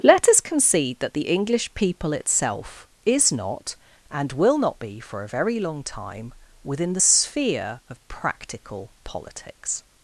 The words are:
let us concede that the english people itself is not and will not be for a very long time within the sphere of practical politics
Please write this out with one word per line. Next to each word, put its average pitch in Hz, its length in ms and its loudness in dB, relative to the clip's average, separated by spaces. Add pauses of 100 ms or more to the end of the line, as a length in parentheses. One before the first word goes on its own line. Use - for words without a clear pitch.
let 302 240 8
us 453 140 8
concede 160 580 2
that - 140 -2
the - 140 -2
english 208 480 0
people 175 360 0
itself - 760 -2 (180)
is 269 260 4
not 107 440 -6 (340)
and 143 240 -4
will 208 240 4
not 202 220 -2
be 107 200 -8
for 107 220 -10
a 104 60 -8
very 185 340 -2
long 156 240 -6
time 104 480 -12 (320)
within 170 300 -2
the 185 80 -2
sphere 120 800 0 (100)
of - 180 -18
practical - 840 -8 (120)
politics - 800 -10 (180)